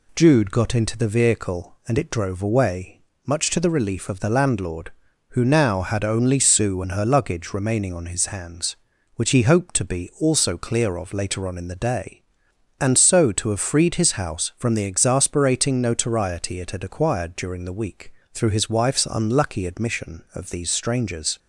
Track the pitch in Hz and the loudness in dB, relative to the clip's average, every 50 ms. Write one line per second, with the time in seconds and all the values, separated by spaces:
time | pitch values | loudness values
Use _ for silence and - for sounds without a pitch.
0 | _ _ - - 160 170 143 113 104 98 - 123 110 - - 120 110 - - 110 | _ _ 0 6 6 8 8 6 4 2 0 -2 0 2 0 0 0 -2 -2 -4
1 | 117 107 104 117 120 117 107 - - - 90 87 87 - - _ _ - 117 135 | -4 0 2 2 4 4 2 0 -2 -6 -6 -6 -8 -12 -20 _ _ -2 -2 -2
2 | 170 - - 120 101 95 92 90 101 101 110 131 131 98 90 90 95 - - _ | -2 -2 -4 -2 -2 -2 -2 -2 -2 2 2 2 2 2 0 -4 -10 -14 -18 _
3 | _ _ _ _ _ - 139 156 - - - 175 165 175 165 147 110 98 95 92 | _ _ _ _ _ -4 -4 -2 -2 -2 0 0 0 2 2 2 0 0 -2 -6
4 | - - 104 - - 104 113 131 139 139 123 95 92 85 80 82 82 - - _ | -6 -8 -6 -4 -2 0 2 2 2 2 0 0 -2 -6 -6 -8 -12 -14 -18 _
5 | _ _ _ _ _ _ - 127 120 127 139 160 151 120 98 92 90 - 113 104 | _ _ _ _ _ _ -2 0 2 4 4 4 4 4 2 0 -2 -2 -2 -2
6 | 101 107 110 113 123 127 139 135 127 - - - 110 101 95 92 92 92 90 104 | 0 0 2 2 2 2 2 2 2 2 2 2 2 0 0 -2 -4 -4 -2 -2
7 | 104 113 139 139 - - 92 85 - - - 98 98 110 113 110 101 92 87 85 | 0 2 2 2 2 0 -6 -6 -6 -8 -6 -4 -2 -2 -2 -2 -2 -4 -6 -8
8 | 85 87 87 87 - - 104 98 87 85 85 82 - - - _ _ _ _ _ | -10 -8 -4 -4 -4 -4 -4 -10 -10 -12 -10 -8 -8 -8 -8 _ _ _ _ _
9 | _ _ _ - 117 - - 131 107 127 165 180 175 - - - 101 - 92 87 | _ _ _ -4 0 4 4 4 6 6 6 4 4 2 -2 -2 0 0 -6 -6
10 | 87 - - - 160 156 156 - - - 90 87 - - 117 117 117 101 87 85 | -6 -10 -6 -2 0 2 2 2 2 0 -2 -6 -6 -2 0 0 0 0 -2 -6
11 | 90 - - 101 101 95 - 101 95 92 90 90 87 90 90 87 117 120 127 101 | -8 -6 -4 -4 -4 -4 -4 -4 -4 -6 -6 -8 -10 -10 -8 -4 -2 -2 -2 -4
12 | 90 - - _ _ _ _ _ _ _ _ _ _ _ _ _ 147 - 170 - | -6 -10 -16 _ _ _ _ _ _ _ _ _ _ _ _ _ 0 4 6 6
13 | - - 190 180 165 117 95 - - 113 104 98 - - - 147 170 175 - - | 6 6 6 6 6 4 2 -2 -2 -2 -2 -2 -4 0 2 2 2 2 2 0
14 | 175 - - - 92 82 80 85 - - _ _ - 120 113 110 101 98 95 - | 0 0 0 -2 -6 -6 -6 -6 -6 -8 _ _ -2 0 0 0 -2 -2 0 2
15 | - 127 127 139 - - - 147 139 131 131 - - 143 131 127 123 117 117 - | 2 4 4 2 0 0 2 2 2 2 2 2 0 0 0 0 0 0 0 0
16 | - 123 113 113 101 92 87 85 - - 90 90 90 - - 92 98 95 - - | -2 -2 0 0 0 -2 -4 -6 -8 -8 -8 -10 -8 -8 -8 -8 -10 -10 -4 -2
17 | 151 165 135 90 85 87 87 - - 90 92 90 90 90 90 104 113 90 - _ | -2 0 0 -2 -4 -8 -8 -8 -8 -8 -8 -8 -8 -8 -6 -6 -6 -8 -8 _
18 | - - - - _ _ _ - 120 113 98 110 - - 107 113 117 131 135 - | -20 -20 -20 -20 _ _ _ 0 0 2 2 2 0 0 0 2 2 2 0 0
19 | - - - 117 110 107 120 143 147 - - 107 92 87 87 - 110 117 - - | -2 -2 -2 -2 0 2 2 2 0 0 -4 -6 -6 -6 -6 -4 -4 -4 -4 -6
20 | - - 80 82 - _ - 90 90 - - 87 87 - - - - 117 120 127 | -8 -12 -14 -16 -18 _ -14 -12 -10 -8 -10 -8 -4 -4 -4 -4 -2 -2 -2 -2
21 | 120 90 87 80 78 - - - _ | -2 -4 -6 -6 -6 -6 -6 -6 _